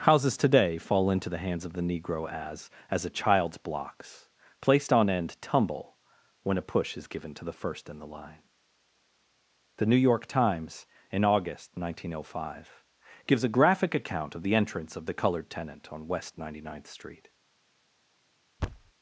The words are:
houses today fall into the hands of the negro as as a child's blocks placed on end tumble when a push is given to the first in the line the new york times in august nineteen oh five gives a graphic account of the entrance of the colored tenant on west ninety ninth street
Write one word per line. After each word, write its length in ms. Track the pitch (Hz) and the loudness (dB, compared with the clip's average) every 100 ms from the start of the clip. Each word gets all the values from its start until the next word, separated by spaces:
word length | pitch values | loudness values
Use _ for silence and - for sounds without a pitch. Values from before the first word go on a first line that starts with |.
houses 340 | - 156 135 | 6 6 4
today 440 | - 135 135 92 82 | 2 4 6 4 -2
fall 320 | - 98 95 | 0 2 4
into 180 | 95 - | 2 0
the 80 | 85 | -4
hands 260 | 92 87 | -4 -4
of 100 | 85 | -4
the 280 | 87 87 85 | -4 -2 -2
negro 260 | 85 80 80 | -4 -4 -4
as 440 | 78 76 76 - - - | -8 -8 -12 -14 -20 -4
as 160 | 92 | -2
a 40 | 87 | -2
child's 480 | - 113 98 85 - | -2 4 4 4 -4
blocks 720 | - 76 69 - - - _ _ _ _ | -6 -6 -6 -14 -20 -20 _ _ _ _
placed 320 | - 143 - | 2 2 6
on 200 | 123 101 | 4 4
end 280 | 92 85 - | 2 -2 -8
tumble 520 | - 139 95 71 - _ _ _ _ _ | 0 2 2 -2 -10 _ _ _ _ _
when 120 | 98 92 | -2 -2
a 60 | |
push 340 | - 104 82 - | 0 0 0 -8
is 120 | 76 | -10
given 260 | 80 76 | -10 -10
to 100 | 73 | -10
the 80 | 85 | -10
first 360 | - 90 78 - | -6 -8 -8 -14
in 100 | 76 | -14
the 80 | 76 | -14
line 380 | 76 76 78 _ _ _ _ _ _ _ _ _ _ _ _ _ - | -14 -16 -20 _ _ _ _ _ _ _ _ _ _ _ _ _ -2
the 80 | 107 | 4
new 100 | 127 | 4
york 300 | 131 117 - | 4 2 0
times 600 | 135 117 85 80 - - _ _ | 0 2 0 -6 -14 -20 _ _
in 140 | 95 | 0
august 520 | 104 104 87 73 - - | 4 2 0 -12 -14 -8
nineteen 380 | 85 82 90 | -8 -6 -8
oh 80 | 80 | -8
five 640 | 76 85 78 73 - - _ _ - - - | -8 -10 -10 -12 -18 -20 _ _ -20 -18 0
gives 160 | 131 | 2
a 60 | 120 | 2
graphic 440 | 113 160 190 170 | 4 4 4 0
account 440 | 147 - 90 76 82 | -2 -4 -6 -6 -6
of 80 | |
the 100 | 98 | 0
entrance 400 | 110 104 - 78 | 2 2 -4 -8
of 120 | - 82 | -8 -8
the 80 | |
colored 360 | 87 104 85 78 | 0 0 0 -6
tenant 420 | - 80 73 - | -10 -10 -12 -14
on 140 | 80 78 | -12 -4
west 320 | 87 - - | -6 -6 -12
ninety 220 | 78 76 | -10 -10
ninth 260 | 78 76 - | -12 -14 -16
street 440 | - 76 80 _ _ _ _ _ _ _ _ _ _ _ _ _ _ - - _ _ | -18 -18 -18 _ _ _ _ _ _ _ _ _ _ _ _ _ _ -8 -8 _ _